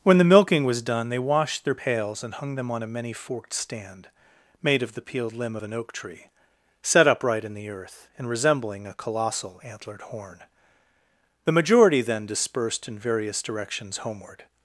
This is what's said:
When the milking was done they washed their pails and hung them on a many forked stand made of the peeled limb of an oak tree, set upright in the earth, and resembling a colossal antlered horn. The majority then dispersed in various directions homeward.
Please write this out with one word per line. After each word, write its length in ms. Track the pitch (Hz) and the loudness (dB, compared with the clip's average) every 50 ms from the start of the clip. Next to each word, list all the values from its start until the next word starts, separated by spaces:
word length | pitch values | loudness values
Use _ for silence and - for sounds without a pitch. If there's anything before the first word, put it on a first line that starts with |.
| _ | _
When 140 | 196 185 | 8 8
the 60 | 180 180 | 8 8
milking 400 | 175 185 202 196 - 180 151 139 | 10 10 10 10 8 2 2 2
was 180 | 127 120 120 | 2 0 -2
done 280 | 117 127 117 117 117 120 | -2 -2 -2 -2 -2 -2
they 100 | 120 127 | -4 -4
washed 440 | 127 135 147 156 151 143 - - _ | 0 0 0 0 0 -2 -6 -6 _
their 120 | 143 | -4
pails 500 | 131 - - 135 120 113 104 104 107 - | -4 -2 -2 -2 0 0 -2 -4 -6 -10
and 120 | - 113 101 | -10 -12 -10
hung 200 | - 139 139 139 | -10 -10 -8 -6
them 160 | 131 123 123 | -6 -6 -6
on 120 | 120 113 | -6 -6
a 40 | 113 | -6
many 240 | 113 113 120 120 117 | -8 -8 -8 -8 -8
forked 420 | 110 - - - 131 113 - _ | -10 -12 -10 -8 -10 -10 -8 _
stand 540 | - - - - 131 110 98 95 95 95 90 - _ _ _ _ _ _ _ _ _ _ | -8 -8 -8 -8 -10 -12 -12 -16 -18 -20 -20 -20 _ _ _ _ _ _ _ _ _ _
made 180 | - 147 139 131 | 0 2 2 2
of 140 | 123 113 - | 0 -4 -8
the 60 | 123 | -14
peeled 320 | - - - 127 117 113 | -14 -8 -8 -6 -6 -6
limb 240 | 110 117 123 117 110 | -6 -8 -8 -6 -6
of 80 | 107 | -8
an 100 | 101 104 | -8 -8
oak 200 | 110 117 - - | -8 -8 -10 -10
tree, 360 | - - - 95 82 - - _ _ _ _ _ _ _ _ _ _ _ | -12 -12 -12 -12 -16 -16 -20 _ _ _ _ _ _ _ _ _ _ _
set 260 | - - - 175 160 147 | -6 4 6 6 6 6
upright 380 | 123 - - 123 110 110 110 | 4 2 0 -2 -2 -2 -4
in 80 | 107 104 | -8 -12
the 160 | 104 104 104 | -12 -12 -12
earth, 380 | 104 95 90 - - - - _ _ - | -12 -12 -14 -16 -20 -20 -20 _ _ -12
and 100 | 127 120 | -8 -6
resembling 580 | 117 113 127 156 151 135 117 107 101 98 101 | -4 0 2 2 2 2 -2 -8 -10 -10 -12
a 80 | 101 98 | -14 -14
colossal 640 | - - 117 110 110 113 113 110 - - 95 92 92 - | -10 -8 -6 -4 -2 -2 -2 -4 -6 -10 -10 -14 -16 -18
antlered 360 | 120 104 101 - 113 104 101 | -16 -16 -14 -14 -16 -14 -16
horn. 380 | - - 127 110 101 95 87 90 - _ _ _ _ _ _ _ _ _ _ _ _ _ _ _ _ _ _ _ _ | -14 -14 -12 -12 -12 -14 -18 -20 -20 _ _ _ _ _ _ _ _ _ _ _ _ _ _ _ _ _ _ _ _
The 60 | 165 | 2
majority 500 | 160 170 160 160 226 240 226 190 147 127 | 2 2 4 6 8 8 8 8 6 4
then 240 | 117 117 113 107 107 | 2 0 -4 -4 -4
dispersed 600 | 104 107 - - - - 131 117 113 - - - - | -6 -6 -6 -6 -4 -4 -4 -2 -2 -4 -6 -8 -12
in 100 | 110 101 | -12 -6
various 440 | 101 120 113 110 107 107 98 - | -4 -2 -2 -2 -2 -4 -6 -6
directions 560 | - - 110 107 101 - - - 113 98 95 - | -6 -6 -6 -6 -6 -8 -8 -10 -10 -10 -12 -8
homeward. 460 | - 117 107 101 95 - - - - _ _ _ | -8 -8 -10 -10 -14 -18 -18 -20 -20 _ _ _